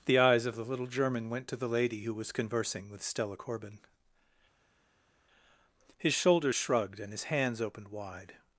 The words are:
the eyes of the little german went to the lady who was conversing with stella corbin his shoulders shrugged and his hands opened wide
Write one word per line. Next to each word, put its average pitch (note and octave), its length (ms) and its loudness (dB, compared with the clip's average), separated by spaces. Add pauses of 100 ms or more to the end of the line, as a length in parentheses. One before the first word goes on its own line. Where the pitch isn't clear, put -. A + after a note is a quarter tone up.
the B2+ 120 6
eyes B2 300 8
of A2+ 80 -4
the A2+ 100 -6
little B2+ 220 -4
german B2+ 420 0
went B2 200 -6
to B2+ 60 -4
the A#2+ 140 -4
lady A#2 320 0
who A2 140 -4
was A2 160 -6
conversing G#2+ 580 -2
with G2+ 140 -14
stella G2+ 340 -4
corbin G#2+ 440 -10 (2250)
his D#3 160 0
shoulders E3 420 4
shrugged G#2 460 0
and G#2 140 -10
his G#2+ 120 -10
hands B2+ 360 0
opened G#2 280 -6
wide F#2+ 460 -12 (240)